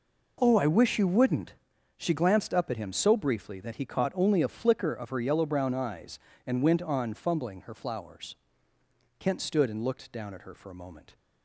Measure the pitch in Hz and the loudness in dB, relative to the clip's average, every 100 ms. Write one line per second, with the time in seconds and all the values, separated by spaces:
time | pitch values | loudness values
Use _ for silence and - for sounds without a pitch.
0 | _ _ _ - 240 220 151 175 240 - | _ _ _ 0 4 4 4 4 2 2
1 | 190 196 254 139 87 - _ _ _ _ | 2 4 4 2 -4 -16 _ _ _ _
2 | - 151 175 208 - 180 - 110 101 - | -2 2 4 2 2 -2 0 -4 -4 0
3 | 202 220 147 113 - 95 110 - 135 - | 2 4 2 -2 -4 -10 -10 -8 -4 -2
4 | 127 190 196 196 131 - 233 226 170 117 | -2 2 4 4 2 0 2 2 0 -4
5 | 120 127 120 160 156 147 131 127 123 87 | -6 -4 0 0 0 0 0 -2 -4 -8
6 | 78 - _ _ - 127 147 170 175 135 | -14 -18 _ _ -4 0 2 2 0 -2
7 | 117 107 175 165 120 95 - 110 131 110 | -2 -4 -2 -2 -4 -10 -16 -10 -6 -6
8 | 82 82 - - _ _ _ _ _ _ | -10 -16 -18 -18 _ _ _ _ _ _
9 | _ _ 185 190 - 156 127 107 120 131 | _ _ -4 -4 -2 0 0 0 -4 -6
10 | - 113 104 95 95 87 98 90 90 78 | -10 -10 -10 -12 -16 -16 -14 -14 -14 -16
11 | - _ _ _ | -20 _ _ _